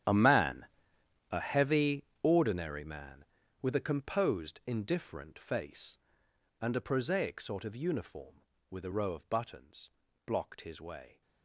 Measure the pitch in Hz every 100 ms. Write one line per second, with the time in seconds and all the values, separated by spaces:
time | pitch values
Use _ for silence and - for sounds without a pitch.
0 | - 101 120 135 73 64 - _ _ _
1 | _ _ _ 87 - 143 139 151 147 143
2 | _ _ 151 170 131 87 80 73 76 76
3 | 69 67 - _ _ _ 131 131 - 143
4 | - 202 185 98 80 - - 113 104 175
5 | - 76 76 - - 120 73 - - -
6 | _ _ _ _ _ _ 113 123 - 135
7 | 120 190 107 - - 101 107 113 165 139
8 | - 78 67 - _ _ _ 185 95 101
9 | 101 80 _ 110 120 - 65 - - _
10 | _ _ - 107 - - - 78 82 78
11 | 64 _ _ _